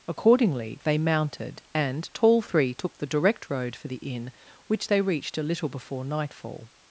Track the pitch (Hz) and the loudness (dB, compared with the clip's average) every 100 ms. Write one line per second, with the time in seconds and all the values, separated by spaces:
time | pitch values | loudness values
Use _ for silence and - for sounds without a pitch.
0 | - 160 226 240 220 131 113 117 156 151 | -8 2 6 6 4 0 -4 -4 0 2
1 | 160 160 151 - - - _ 156 139 135 | 2 2 0 -4 -12 -12 _ -2 -2 -4
2 | - - 226 233 214 165 131 123 - - | -8 2 4 4 4 2 2 -2 -8 -6
3 | 139 151 175 233 - 139 123 - 127 127 | -2 2 2 0 -4 -4 -4 -8 -10 -8
4 | 139 123 120 - - - _ 214 - 202 | -8 -8 -8 -14 -20 -20 _ -4 2 2
5 | 196 156 - - 151 165 147 131 - 131 | 2 -2 -4 -4 -4 -2 -4 -6 -8 -6
6 | 135 151 147 - 113 - 113 _ _ | -4 -4 -4 -8 -12 -12 -14 _ _